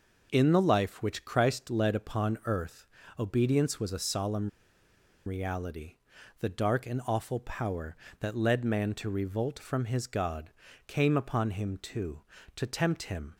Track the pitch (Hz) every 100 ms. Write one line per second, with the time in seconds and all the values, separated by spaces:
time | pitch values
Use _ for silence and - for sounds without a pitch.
0 | _ _ _ 135 143 175 185 104 98 -
1 | 107 - - 120 123 127 - 113 107 104
2 | - 110 107 110 - 101 82 - _ -
3 | - - 104 123 123 139 147 - 104 92
4 | - 101 101 104 104 _ _ _ _ _
5 | _ _ 98 95 92 92 90 80 78 _
6 | _ - - _ 107 90 107 123 123 127
7 | 123 110 - 123 - - 110 90 80 -
8 | - - 107 117 113 123 120 107 104 104
9 | 110 98 98 101 123 - - 135 113 123
10 | - 104 87 78 80 _ - - - -
11 | 147 147 131 123 110 95 101 95 - 123
12 | 87 78 _ - - - 131 - 165 165
13 | - 87 76